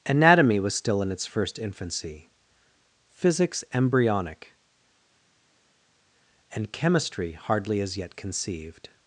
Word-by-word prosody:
Anatomy 145 -6 +7
was 100 0 -2
still 100 -3 -1
in 95 - -4
its 90 -1 -5
first 105 -4 -4
infancy, 85 -7 -8 0.8
physics 175 -1 +1
embryonic, 120 -10 0 2.0
and 110 0 -7
chemistry 155 - 0
hardly 105 +5 -2
as 100 -1 -4
yet 90 -3 -10
conceived. 85 -4 -8
100 Hz, 100 wpm, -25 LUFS, 90-125 Hz, 2.0 s, Anatomy